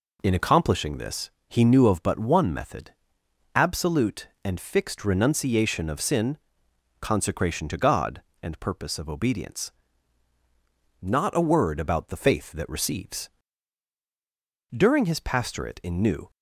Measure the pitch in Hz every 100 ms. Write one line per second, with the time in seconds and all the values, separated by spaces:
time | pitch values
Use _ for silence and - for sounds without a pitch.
0 | _ _ 101 90 - 160 160 90 78 69
1 | 55 - - _ _ - 117 131 120 90
2 | 101 - 110 180 117 65 - - - _
3 | _ _ _ _ _ 120 170 - 175 165
4 | 107 - - _ 98 90 - 98 - -
5 | 104 92 120 151 139 113 110 - 80 76
6 | - 123 117 151 _ _ _ _ _ _
7 | - 104 - - 90 - 78 - 131 117
8 | 57 69 _ _ 85 78 - 90 - -
9 | 78 76 117 107 - - - _ _ _
10 | _ _ _ _ _ _ _ _ _ _
11 | 92 131 196 - 165 165 92 76 78 82
12 | - 85 139 95 - 73 - - - -
13 | - - - _ _ _ _ _ _ _
14 | _ _ _ _ _ _ _ 117 208 302
15 | 185 160 - 127 113 - 58 - 87 85
16 | 107 78 - _